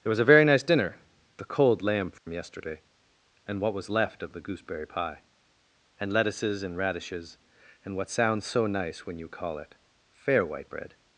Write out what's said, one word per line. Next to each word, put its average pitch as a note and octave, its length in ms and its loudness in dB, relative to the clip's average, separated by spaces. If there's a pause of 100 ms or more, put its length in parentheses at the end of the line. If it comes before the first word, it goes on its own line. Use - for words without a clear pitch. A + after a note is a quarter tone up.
There B2 60 -2
was A2 100 0
a A#2 60 4
very D3+ 180 10
nice C#3+ 200 6
dinner, B2+ 320 2 (420)
the - 80 -12
cold A#2 380 4
lamb G2+ 260 0
from - 240 -14
yesterday, D#2+ 480 -10 (680)
and G2+ 140 -4
what G#2 140 0
was F#2+ 120 -6
left G#2 360 0
of D#2 100 -12
the F2 80 -12
gooseberry E2+ 460 -8
pie, E2 320 -6 (800)
and G2 120 -4
lettuces G#2 520 0
and F2+ 120 -6
radishes, F2 640 -6 (480)
and G2 100 -8
what F#2+ 140 -4
sounds A2 380 0
so A#2 180 0
nice F#2+ 400 -6
when E2+ 140 -10
you E2 80 -12
call D#2+ 320 -8
it - 160 -16 (360)
(fair B2+ 320 2
white D2+ 280 -8
bread). - 260 -12 (220)